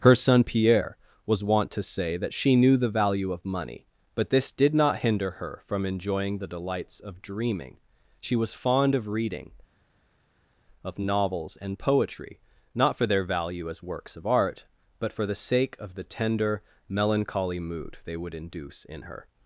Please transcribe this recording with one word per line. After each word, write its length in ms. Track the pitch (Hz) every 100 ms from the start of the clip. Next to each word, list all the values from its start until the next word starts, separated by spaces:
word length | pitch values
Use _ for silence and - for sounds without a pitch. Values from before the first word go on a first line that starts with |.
Her 140 | 127
son 280 | 123 - 123
Pierre 540 | 117 113 110 113 76 - _ _ -
was 160 | 104
wont 260 | 101 107 -
to 120 | -
say 340 | - - 85 87
that 160 | -
she 220 | - 139
knew 200 | 127 127
the 140 | 131 120
value 420 | 107 104 101 95
of 140 | 87
money, 400 | 98 92 58 60 _ _ _
but 160 | - 107
this 200 | 131 -
did 220 | - 143
not 260 | 151 147 95
hinder 320 | 120 104 95
her 300 | - 82 -
from 220 | _ 101
enjoying 540 | 98 95 95 98 98 101
the 80 | 92
delights 520 | 87 90 92 87 -
of 220 | - 90
dreaming. 560 | - 101 120 95 64 - _ _ _ _
She 160 | - 120
was 160 | 113
fond 420 | - 127 131 139
of 140 | 135 104
reading, 420 | 107 113 80 64 - - _ _ _ _ _ _ _ _ _ _ _
of 160 | 95 90
novels, 580 | 98 101 98 90 80 -
and 180 | 98 98
poetry, 600 | - 139 107 - - - _ _ _ 117
not 200 | 139 -
for 120 | 110
their 160 | 98
value 440 | 92 90 85 90 82
as 140 | 82
works 340 | 87 82 - 82
of 120 | 92
art, 360 | 123 95 - - _ _ _
but 120 | 110
for 140 | - 101
the 80 |
sake 420 | 101 - 127 131 -
of 160 | 98 90
the 80 |
tender 580 | 87 - 110 113 107 107 _ _ _
melancholy 720 | 98 107 107 104 101 90 90
mood 400 | 85 82 - - -
they 100 | 85
would 200 | 87 80
induce 480 | 80 85 69 -
in 180 | - 76
her. 240 | - - - _